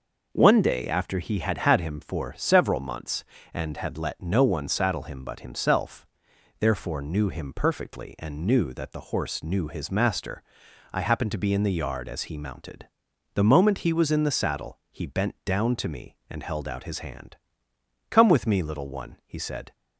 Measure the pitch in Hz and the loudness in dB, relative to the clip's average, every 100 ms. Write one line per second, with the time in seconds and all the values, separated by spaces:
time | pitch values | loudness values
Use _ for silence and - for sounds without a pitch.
0 | _ _ _ - 147 233 98 64 - 82 | _ _ _ 6 8 8 4 0 -2 -2
1 | - 92 - 101 85 87 143 120 80 76 | -2 -4 -2 -4 -2 0 2 2 2 -6
2 | - 85 64 - - 185 117 73 67 58 | -6 -6 -6 -8 2 4 4 -2 -2 -8
3 | - - - - - - 80 73 82 73 | -8 -10 -10 -20 -10 -6 -6 -4 -6 -4
4 | 78 - 90 107 131 82 71 - 95 80 | -6 -4 0 4 4 2 -2 -2 0 -2
5 | 73 67 64 57 - - - 135 52 - | -6 -8 -8 -10 -10 -4 0 0 0 -16
6 | _ _ _ _ _ _ 110 107 92 73 | _ _ _ _ _ _ 0 2 -2 -4
7 | 71 92 104 73 71 - 165 - - - | -2 0 0 -2 -6 -2 -2 -2 -10 -10
8 | 55 - 80 76 87 123 73 - - - | -12 -10 -8 -4 2 2 2 -4 -8 -10
9 | - 101 71 - 80 95 78 80 73 98 | -4 -4 -2 -6 -2 -2 -2 -6 -4 0
10 | 117 - 58 53 _ _ - - - 95 | 0 0 -8 -12 _ _ -20 -20 -8 -4
11 | 90 117 110 95 98 101 104 87 69 65 | 0 0 0 0 0 2 2 0 -2 -4
12 | 62 60 - 76 73 - - - - _ | -6 -8 -8 -8 -8 -10 -14 -16 -20 _
13 | _ _ _ - 101 143 208 196 170 165 | _ _ _ 2 6 8 6 2 0 2
14 | 151 151 151 - 87 71 57 - _ - | 2 2 0 0 -2 -2 -8 -14 _ -8
15 | 78 - 101 - - 95 113 123 95 67 | -4 -2 -2 -4 -2 0 2 0 -4 -6
16 | 50 _ _ 76 - 76 71 65 80 80 | -12 _ _ -10 -6 -6 -4 -8 -8 -8
17 | 73 58 - - _ _ _ _ _ _ | -10 -12 -16 -20 _ _ _ _ _ _
18 | _ 226 226 147 113 98 78 73 69 67 | _ 6 8 8 6 2 2 -4 -6 -8
19 | 58 - _ - - 62 57 _ _ | -10 -16 _ -10 -6 -8 -10 _ _